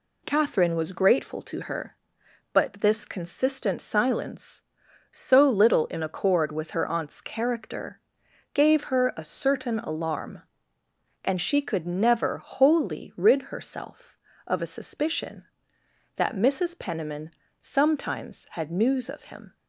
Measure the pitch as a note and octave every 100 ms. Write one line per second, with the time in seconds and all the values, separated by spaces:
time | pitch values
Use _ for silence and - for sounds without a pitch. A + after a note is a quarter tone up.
0 | _ _ - D4 C#4+ - F3 E3 D#3+ F#3
1 | F#3+ C4+ - - - D3 - - - _
2 | _ _ _ _ _ - - - G#3 A3
3 | - F#3+ E3+ - C4 - G#3 F3 - G#3+
4 | B3 F#3 - - - - _ _ _ _
5 | _ - - C4 C#4+ G3+ A3+ F3+ - E3
6 | D#3 - G3 F3 D3 D3+ D#3 E3 - E3
7 | D3+ - - - A#3+ A#3 - - - -
8 | _ _ _ _ _ - D4+ D#4 - B3+
9 | B3+ - D#3 - C4+ C4+ B3+ A3+ - D#3
10 | D#3+ D#3 - E3 _ _ _ _ _ _
11 | _ _ - F#3 - C#4+ C#4+ F#3+ D#3+ F3+
12 | A3+ A3+ D3 - - - C#4 E4 A3 -
13 | - - F#3+ C4+ - - - - - -
14 | - _ _ _ - F3 E3+ - - -
15 | D#4+ - - F3+ _ _ _ _ _ _
16 | _ - F3 F#3+ A#3+ C#4 F4 - - D#3+
17 | D3+ D3 D#3 _ _ _ - - D4+ D4+
18 | - B2 - - - - D#3 E3+ A#3+ C4+
19 | - - - G1+ - _